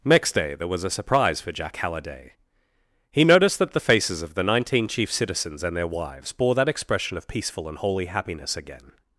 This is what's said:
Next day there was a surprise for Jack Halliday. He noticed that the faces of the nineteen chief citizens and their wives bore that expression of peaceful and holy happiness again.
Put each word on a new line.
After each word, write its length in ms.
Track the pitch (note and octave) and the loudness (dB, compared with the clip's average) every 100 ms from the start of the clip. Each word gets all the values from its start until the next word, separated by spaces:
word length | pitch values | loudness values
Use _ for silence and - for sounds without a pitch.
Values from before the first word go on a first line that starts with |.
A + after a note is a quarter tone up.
Next 280 | C3 E3 - | 6 4 4
day 240 | - D2+ | 0 -2
there 120 | C#2+ F2 | -4 -4
was 160 | F2+ | -2
a 60 | F#2 | -2
surprise 520 | - - C3+ G#2+ D#2+ | -4 0 2 4 0
for 100 | - | -6
Jack 260 | D#2+ D#2 - | -8 -8 -4
Halliday. 560 | F2 D#2+ D#2+ C2+ B1+ _ _ _ _ _ _ _ _ | -4 -4 -8 -14 -18 _ _ _ _ _ _ _ _
He 120 | C#3+ | 4
noticed 360 | D#3+ F3+ G3 - | 8 8 6 2
that 140 | F3+ | 0
the 140 | D#3 - | 0 4
faces 360 | A2 - E2 | 4 2 -4
of 100 | E2 | -6
the 100 | E2 | -2
nineteen 440 | F#2 A#2 B2 B2+ G#2+ | 2 2 2 0 0
chief 240 | - G#2+ | -2 -2
citizens 520 | - G2+ F2+ E2 D2+ | -2 -2 -4 -6 -6
and 140 | F2 E2+ | -4 -2
their 80 | |
wives 460 | E2+ E2 D#2 C#2 - | -2 -4 -6 -10 -14
bore 240 | - B2+ | -2 0
that 140 | B2 C#3 | 2 0
expression 480 | - - G2+ - F2 | -2 -2 -2 -2 -8
of 100 | - | -6
peaceful 420 | A2 - - D#2 | -6 -6 -8 -10
and 80 | D2+ | -4
holy 300 | G2+ F#2+ F2 | -2 -2 -2
happiness 500 | G2 F#2+ D#2+ C#2 - | -4 -6 -8 -6 -8
again. 360 | D2 C2+ - _ _ | -8 -18 -20 _ _